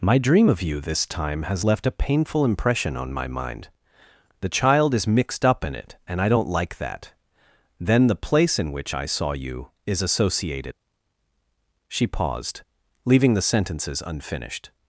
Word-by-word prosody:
My 110 Hz, +8 st, +5 dB
dream 160 Hz, -, +6 dB
of 90 Hz, -, +2 dB
you 75 Hz, -5 st, -3 dB
this 80 Hz, +2 st, -1 dB
time 75 Hz, -2 st, -5 dB
has 95 Hz, +3 st, -3 dB
left 110 Hz, +4 st, +1 dB
a -, -, +2 dB
painful 150 Hz, +2 st, 0 dB
impression 120 Hz, +1 st, 0 dB
on 65 Hz, 0 st, -7 dB
my 65 Hz, -1 st, -5 dB
mind. 65 Hz, -1 st, -8 dB, 0.7 s
The 95 Hz, -, -3 dB
child 135 Hz, -, +4 dB
is 110 Hz, -4 st, +1 dB
mixed 120 Hz, +5 st, +1 dB
up 130 Hz, 0 st, +3 dB
in 70 Hz, -, -6 dB
it -, -, -14 dB
and 90 Hz, +1 st, -4 dB
I 105 Hz, -, +2 dB
don't 115 Hz, -1 st, +3 dB
like 90 Hz, -1 st, -3 dB
that. -, -, -9 dB, 0.7 s
Then 115 Hz, +8 st, +5 dB
the 115 Hz, -4 st, +4 dB
place 155 Hz, -, +2 dB
in 75 Hz, -, -2 dB
which 70 Hz, 0 st, -6 dB
I -, -, -4 dB
saw 75 Hz, -, -2 dB
you 65 Hz, -2 st, -8 dB, 0.2 s
is -, -, -1 dB
associated" 70 Hz, -1 st, 0 dB, 1.1 s
She -, -, -1 dB
paused, -, -, -5 dB, 0.4 s
leaving 130 Hz, -1 st, +6 dB
the 100 Hz, -, +1 dB
sentences 90 Hz, -, -1 dB
unfinished. 80 Hz, -4 st, -9 dB
95 Hz, 170 wpm, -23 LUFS, -, 1.1 s, dream